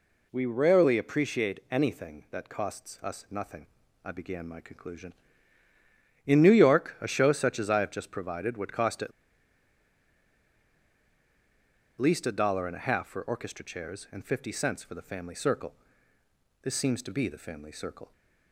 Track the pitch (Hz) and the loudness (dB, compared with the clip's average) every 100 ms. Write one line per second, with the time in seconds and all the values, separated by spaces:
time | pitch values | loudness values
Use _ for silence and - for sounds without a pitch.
0 | _ _ _ 123 127 117 151 185 151 113 | _ _ _ -4 -4 2 6 6 6 4
1 | - 151 143 127 107 95 _ 127 143 - | 0 -2 -2 0 -2 -4 _ 0 0 -2
2 | 87 73 - 98 - - 101 - - - | -12 -14 -10 -10 -10 -6 -6 -8 -18 -10
3 | 98 - - 101 98 80 73 _ _ _ | -10 -10 -10 -8 -8 -12 -18 _ _ _
4 | 92 90 85 90 82 82 - - - 82 | -12 -12 -8 -8 -8 -12 -16 -16 -14 -14
5 | 87 - _ _ _ _ _ _ _ _ | -16 -20 _ _ _ _ _ _ _ _
6 | _ _ - 143 170 226 143 156 - - | _ _ 4 8 10 10 8 6 0 -10
7 | 113 - 135 143 127 - 104 107 95 - | -6 2 2 4 0 -2 0 0 0 -6
8 | - - 90 87 101 117 95 - 113 - | -10 -10 -8 -6 -6 -6 -6 -2 -2 -2
9 | - _ _ _ _ _ _ _ _ _ | -10 _ _ _ _ _ _ _ _ _
10 | _ _ _ _ _ _ _ _ _ _ | _ _ _ _ _ _ _ _ _ _
11 | _ _ _ _ _ _ _ _ _ - | _ _ _ _ _ _ _ _ _ 0
12 | 131 - 127 104 104 95 90 85 - 107 | 2 2 -2 0 2 2 -2 -6 -2 -2
13 | 85 95 - 120 104 - - 90 82 95 | -2 -10 -6 -8 -8 -14 -12 -10 -10 -12
14 | - 98 - 127 110 - 139 95 - 85 | -14 -16 -6 -6 -4 -4 -4 -4 -12 -16
15 | - 95 87 82 147 117 76 _ _ _ | -12 -12 -10 -2 -2 -2 -6 _ _ _
16 | _ _ _ _ _ _ 135 - 139 117 | _ _ _ _ _ _ -6 -2 -2 -2
17 | - 98 104 73 - 76 76 - 85 - | -6 -4 -6 -6 -14 -14 -14 -10 -10 -10
18 | - _ _ _ _ | -20 _ _ _ _